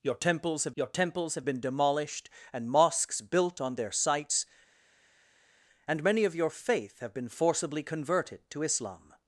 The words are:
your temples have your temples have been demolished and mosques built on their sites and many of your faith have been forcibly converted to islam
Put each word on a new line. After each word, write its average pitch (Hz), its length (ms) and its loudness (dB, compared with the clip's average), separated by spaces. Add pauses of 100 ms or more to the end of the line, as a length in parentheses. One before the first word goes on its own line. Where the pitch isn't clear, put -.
your 135 120 0
temples 165 500 0
have 131 120 -6
your 135 120 -2
temples 175 480 -2
have 135 120 -6
been 131 140 -2
demolished 143 720 0 (240)
and 120 160 -4
mosques 151 520 4
built 175 380 0
on 131 160 -2
their 110 160 -4
sites - 540 0 (1400)
and 156 160 -2
many 214 200 4
of 170 120 0
your 165 160 2
faith 147 480 -4
have 120 140 -8
been 123 140 -6
forcibly 151 540 0
converted 156 720 -4
to 147 100 -6
islam 95 520 -4 (140)